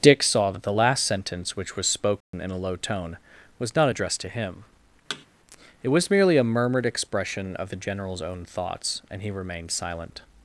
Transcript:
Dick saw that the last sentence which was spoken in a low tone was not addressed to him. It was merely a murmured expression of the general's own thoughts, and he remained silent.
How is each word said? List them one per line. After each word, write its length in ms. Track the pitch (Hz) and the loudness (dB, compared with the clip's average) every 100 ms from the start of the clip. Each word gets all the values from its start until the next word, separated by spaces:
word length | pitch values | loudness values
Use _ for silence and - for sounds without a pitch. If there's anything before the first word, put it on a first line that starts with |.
Dick 220 | 147 139 | 10 8
saw 260 | - 117 98 | 4 2 0
that 140 | 95 | -2
the 100 | - | -2
last 340 | 104 120 131 | 2 4 2
sentence 520 | - 98 - 90 90 - | -2 -4 -4 -8 -8 -8
which 180 | 92 | -8
was 100 | - | -4
spoken 540 | 92 - 104 101 _ 90 | -4 0 0 -2 _ -10
in 120 | 87 | -8
a 60 | 92 | -4
low 200 | 92 90 | -4 -6
tone 400 | - 101 85 85 _ - - _ | -6 -6 -6 -12 _ -20 -20 _
was 160 | 120 | -4
not 140 | 156 147 | 2 2
addressed 320 | 110 90 - | 2 -2 -4
to 80 | 92 | -6
him. 360 | 117 98 87 - _ _ _ _ - - _ _ - - _ | -6 -6 -8 -20 _ _ _ _ -12 -12 _ _ -20 -20 _
It 60 | 127 | 0
was 200 | 156 175 | 2 4
merely 280 | 196 190 151 | 4 6 6
a 60 | |
murmured 440 | 117 117 123 127 120 | 4 2 2 2 0
expression 680 | - - 104 92 - 95 90 | -4 -4 -4 -2 -6 -6 -6
of 120 | 92 | -8
the 80 | |
general's 460 | 95 98 98 95 92 | -6 -6 -6 -6 -6
own 260 | 85 92 87 | -8 -8 -8
thoughts, 480 | - 90 87 - - _ | -6 -6 -6 -6 -8 _
and 100 | 98 | -8
he 100 | 104 | -6
remained 400 | 98 92 85 82 | -6 -6 -8 -6
silent. 500 | - 87 85 85 - - - | -6 -4 -6 -10 -14 -20 -20